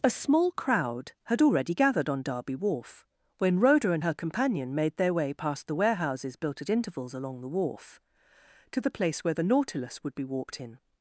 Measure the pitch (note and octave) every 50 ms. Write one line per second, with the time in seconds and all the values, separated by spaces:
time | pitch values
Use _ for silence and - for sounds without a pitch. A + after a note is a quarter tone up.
0 | - B3+ - - - - C#4 D#4+ F4 F4+ - - - - B3 F#3+ C#3+ A#2+ A#2+ A#2+
1 | C3 - - _ _ - - - D4+ D4 G3 C3+ B2+ C3+ F3 - C4+ C#4 B3+ F3
2 | C#3 D3 C#3 C3+ C3 D3 B2+ B2 - - C3 C3 F#3+ G#3 E3 A#2+ A2+ - - -
3 | _ _ _ _ _ _ _ _ G3 F#3 F3+ F3+ A3 C4 D4 D4+ - F#3+ E3+ D#3
4 | D3+ F3 D3+ - - D#3+ - A3+ C4 C#4 G#3+ D#3 B2+ B2+ C3+ D3+ D3+ D#3+ _ -
5 | F#3 F3+ F3 E3+ D3+ C3+ C#3+ - D#3+ D3+ C#3+ - - - D3+ D#3 G3+ A3+ A3+ F3
6 | E3+ C#3+ C3 B2+ - C3+ A#2+ _ - D3+ C3+ - C#3+ - G#3+ A#3 A3+ G3 - C3+
7 | B2+ B2 B2 C3 C3+ C3+ C3 B2 B2+ C3 D3+ F#3+ F#3 C3+ A#2+ - - - - -
8 | _ _ _ _ _ _ _ _ _ _ _ - _ _ - B3+ - C4+ - -
9 | G3 E3 D#3 - - E3+ D#3 - E3 F#3 B3 C#4+ C4+ - - D3 B2 A#2+ - -
10 | - C#3+ - - C3+ C3 C3+ C3 C3 - - - B2+ A#2 A2+ - _ _ _ _